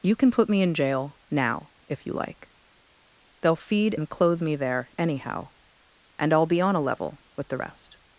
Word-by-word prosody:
You 200 Hz, +4 st, +4 dB
can 260 Hz, +1 st, +6 dB
put 230 Hz, -3 st, +3 dB
me 200 Hz, -2 st, +4 dB
in 180 Hz, -2 st, +3 dB
jail 140 Hz, -2 st, -1 dB
now, 130 Hz, -6 st, 0 dB, 0.2 s
if -, -, -7 dB
you -, -, -6 dB
like -, -, -7 dB, 0.9 s
they'll 165 Hz, -1 st, +5 dB
feed 215 Hz, +5 st, +1 dB
and 155 Hz, 0 st, -5 dB
clothe 170 Hz, -1 st, +2 dB
me 155 Hz, -2 st, 0 dB
there, 125 Hz, -2 st, -2 dB
anyhow, 160 Hz, -6 st, -3 dB, 0.7 s
and 150 Hz, +1 st, +2 dB
I'll 160 Hz, +1 st, +6 dB
be 170 Hz, +1 st, +2 dB
on 190 Hz, +1 st, +3 dB
a 160 Hz, -, +2 dB
level 130 Hz, -, -3 dB, 0.2 s
with -, -, -7 dB
the -, -, -4 dB
rest." -, -, -10 dB
165 Hz, 190 wpm, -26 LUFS, 140-185 Hz, 0.9 s, can